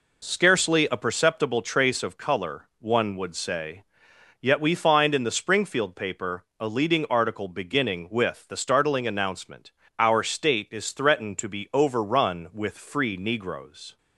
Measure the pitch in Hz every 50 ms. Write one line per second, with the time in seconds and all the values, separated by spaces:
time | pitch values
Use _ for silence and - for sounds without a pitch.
0 | _ _ _ _ - - - - 170 180 185 180 - - 165 160 151 - 127 113
1 | - 120 - - - 160 160 - 151 135 123 117 - - - 143 131 131 120 -
2 | - 95 - - - - 143 113 90 80 71 76 - _ _ _ - 110 117 117
3 | 110 104 98 92 95 90 80 - - - 90 82 80 78 82 98 _ _ _ _
4 | _ _ - - - - _ _ - 123 139 147 151 156 175 - - 165 151 151
5 | 147 151 143 135 123 - - - - - 185 208 208 - - 127 104 95 90 -
6 | 104 95 90 - 95 90 90 90 _ _ _ _ 113 110 107 127 151 165 165 160
7 | 147 - 123 117 113 113 - - 101 92 85 101 95 87 127 139 135 110 92 87
8 | 85 82 107 117 117 92 - - - _ 98 - - - 127 135 143 147 143 131
9 | 123 113 101 101 98 95 90 - - - 71 58 _ - _ _ _ _ _ -
10 | 113 113 113 110 107 - - - - 156 131 107 104 _ 117 107 - - - -
11 | 135 143 151 151 147 - 98 - - 104 101 101 101 - - 139 151 143 123 117
12 | 107 98 117 139 127 101 90 85 82 87 110 107 107 101 - - - - - 143
13 | 135 113 98 90 92 110 120 113 98 90 80 69 67 73 78 - - - - _
14 | _ _ _